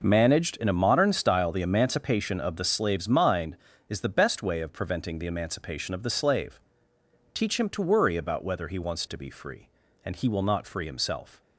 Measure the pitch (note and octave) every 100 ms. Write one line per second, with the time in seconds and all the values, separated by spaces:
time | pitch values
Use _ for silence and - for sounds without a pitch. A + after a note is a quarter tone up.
0 | G#2 G#2 A#2+ D3+ E3+ - A2 F2+ F#2+ C#3
1 | G3+ G3 - F2+ F2 F#2 F2+ G2+ B2+ D3+
2 | - A2 - F#2 D2+ E2 F2 - G#2+ G2
3 | F#2 C#3+ E3+ F2+ D#2+ - _ _ _ G#2+
4 | G#2+ G2 G#3+ - G2+ E2+ D#2+ - F2 F2
5 | F2 E2 F2 E2+ E2 - - D2+ - F#2
6 | A#2 - C#3+ B2 B1 - _ _ _ _
7 | _ _ _ - A3 - G#3+ - F3 G#3+
8 | C#3 E2+ D#2+ D#2+ F#2 E2+ D#2+ F#2 F2 E2+
9 | - - C#2 - C#2+ - - _ _ _
10 | F2+ E2+ B2+ G2+ G2 G#2 - G2 D#2 C2
11 | - C2+ - - _